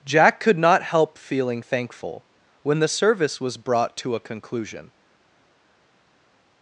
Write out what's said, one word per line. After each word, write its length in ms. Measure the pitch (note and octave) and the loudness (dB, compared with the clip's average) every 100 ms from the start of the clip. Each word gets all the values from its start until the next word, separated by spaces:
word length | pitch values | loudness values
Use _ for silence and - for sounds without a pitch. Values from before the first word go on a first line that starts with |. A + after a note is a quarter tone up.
Jack 360 | - D3+ F#3 - | 2 4 4 4
could 180 | A3+ F3 | 0 4
not 240 | E3 F3+ | 4 2
help 360 | - E3 D#3 - | 2 0 0 -4
feeling 440 | - C3+ B2+ A#2+ | -6 -4 -2 -6
thankful 640 | - B2+ A#2+ - F2+ - _ _ _ _ | -4 -6 -6 -10 -12 -12 _ _ _ _
when 160 | C#3 D3+ | -2 0
the 80 | D#3 | 0
service 540 | - G3+ A3 D3 - | 2 0 2 -2 -2
was 160 | B2+ A2+ | -8 -8
brought 400 | A2 A#2 A#2 - | -2 0 0 -4
to 180 | C3 | -6
a 60 | A2+ | -6
conclusion. 680 | - A2 - A#2+ G#2 D#2+ D#2+ _ _ _ _ _ _ _ _ _ _ _ _ _ _ _ _ _ | -8 -16 -8 -8 -8 -12 -18 _ _ _ _ _ _ _ _ _ _ _ _ _ _ _ _ _